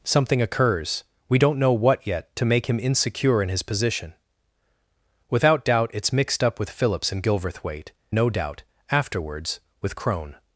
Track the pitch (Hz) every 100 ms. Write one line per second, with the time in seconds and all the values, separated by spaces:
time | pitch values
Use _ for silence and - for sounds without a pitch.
0 | - 147 131 131 117 - 127 90 78 -
1 | _ _ _ 127 139 139 131 117 120 131
2 | - 87 - - 117 120 - 120 127 135
3 | 120 - 135 113 92 95 - 101 117 -
4 | 85 - _ _ _ _ _ _ _ _
5 | _ _ _ 120 156 156 127 117 117 104
6 | - 127 131 - 123 - 104 - 120 90
7 | - 98 104 101 87 - 87 76 - _
8 | _ 107 117 98 76 - _ _ _ 143
9 | - 98 78 76 80 - _ _ 98 -
10 | - 90 76 - _